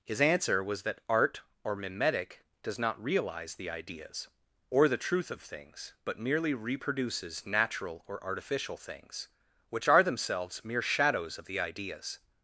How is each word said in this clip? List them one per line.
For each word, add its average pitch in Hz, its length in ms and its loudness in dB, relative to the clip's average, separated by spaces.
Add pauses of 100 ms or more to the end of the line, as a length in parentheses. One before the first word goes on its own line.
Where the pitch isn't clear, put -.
His 110 180 0
answer 143 420 4
was 101 200 -2
that - 240 -4
art 113 340 4 (220)
or 104 120 0
mimetic 98 680 -2 (200)
does 107 160 -4
not 117 220 0
realize 101 540 -2
the 90 140 -6
ideas, 82 580 -8 (420)
or 143 180 8
the 127 100 2
truth - 340 -2
of 113 100 -8
things, - 520 -14 (120)
but - 140 -2
merely 147 340 2
reproduces 123 920 -4
natural 98 640 0
or 101 160 -8
artificial 95 540 -2
things, - 500 -10 (420)
which 117 180 -2
are 160 160 10
themselves 104 640 -2
mere 117 160 -2
shadows 117 560 2
of - 100 -12
the 92 140 -2
ideas. 87 600 -6 (240)